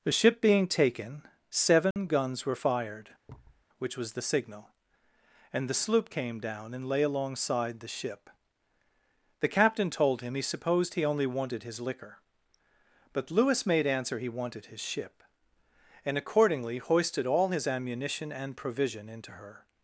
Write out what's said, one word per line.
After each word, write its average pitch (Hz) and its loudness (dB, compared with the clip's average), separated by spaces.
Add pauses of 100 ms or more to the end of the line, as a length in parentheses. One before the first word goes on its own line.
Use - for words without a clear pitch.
The 156 0
ship 226 6
being 202 6
taken, 139 0 (260)
seven 185 4
guns 135 0
were 131 0
fired, 117 -2 (680)
which - -6
was 117 -6
the 123 -4
signal, 110 -4 (880)
and 131 -2
the 131 -2
sloop 220 0
came 120 -4
down 110 -8
and 131 -8
lay 139 2
alongside 135 -2
the 110 -12
ship. - -8 (1120)
The 151 2
captain 208 2
told 131 2
him 123 -6
he 139 -4
supposed 170 0
he 160 0
only 147 0
wanted 127 -4
his 117 -10
liquor; 120 -8 (960)
but 135 -4
Lewis 240 2
made 160 4
answer 131 0
he 123 -4
wanted 117 -6
his 110 -16
ship, - -8 (800)
and 143 -2
accordingly 139 2
hoisted 165 0
all 175 2
his 156 0
ammunition 131 -4
and 135 -8
provision 117 -2
into 110 -14
her. 101 -16 (160)